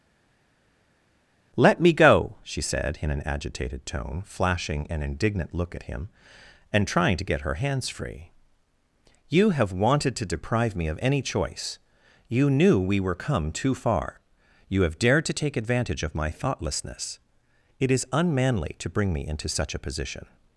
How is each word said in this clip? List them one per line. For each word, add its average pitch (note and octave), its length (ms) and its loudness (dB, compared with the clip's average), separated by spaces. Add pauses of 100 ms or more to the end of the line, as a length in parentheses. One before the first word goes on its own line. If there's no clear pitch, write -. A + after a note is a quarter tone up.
(1600)
"Let D3+ 220 6
me E3+ 140 6
go!" C#3+ 500 6
she - 200 -6
said, C2+ 400 -2
in D2+ 80 0
an C#2+ 160 -2
agitated C#2+ 580 -6
tone, C2+ 400 -8
flashing F2 600 -2
an D#2 160 -4
indignant D#2+ 500 -2
look E2+ 220 -4
at - 80 -12
him, - 260 -10 (640)
and G3+ 160 4
trying D3+ 300 2
to G#2+ 80 -6
get C#2+ 160 -2
her C#2+ 140 -4
hands C3+ 340 -4
free. D2 420 -12 (1000)
"You G3 220 6
have A#2+ 200 2
wanted A#2 460 2
to A2 80 -4
deprive G#2 500 -2
me E2 120 -2
of D#2 160 -4
any C3+ 180 0
choice. - 560 -6 (500)
You C3+ 220 2
knew C#3 320 6
we G2 180 2
were F#2 160 0
come E2 360 -2
too C3 240 -2
far; - 440 -2 (480)
you F#2+ 140 2
have D#2+ 160 2
dared C3 300 4
to F3 80 -4
take D3 200 -4
advantage A#2 480 -2
of D#2+ 120 -6
my D#2 160 -2
thoughtlessness. - 880 -8 (600)
It C3+ 120 0
is B2+ 200 2
unmanly C3 680 0
to - 100 -8
bring G2 240 0
me C#2+ 140 -4
into D2+ 200 -6
such - 280 -4
a - 40 -6
position." D2 460 -8 (320)